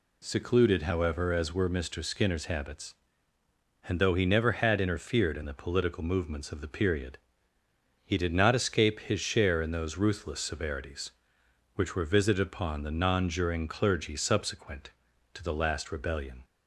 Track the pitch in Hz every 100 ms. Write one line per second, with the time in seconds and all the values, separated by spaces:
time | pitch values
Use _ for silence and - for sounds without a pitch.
0 | _ _ - 107 - 123 113 90 76 85
1 | 85 82 90 85 80 87 92 90 85 -
2 | 80 - 104 82 - 80 71 73 - _
3 | _ _ _ _ _ _ _ _ - 87
4 | 95 90 92 107 117 - 113 101 92 85
5 | - 120 90 73 76 71 - 92 87 -
6 | 80 95 80 73 - 78 76 - 98 76
7 | 64 - _ _ _ _ _ _ _ _
8 | _ 98 90 87 104 123 - - 110 107
9 | - 98 - 120 101 82 80 82 80 82
10 | 104 101 - 71 - 78 80 69 65 69
11 | - _ _ _ _ _ _ - 90 95
12 | 76 104 101 95 92 - 87 76 76 80
13 | 92 92 90 85 87 85 80 - 104 87
14 | - 76 - 107 - - - 71 - _
15 | _ _ _ - 85 78 80 73 - -
16 | 82 80 67 64 - _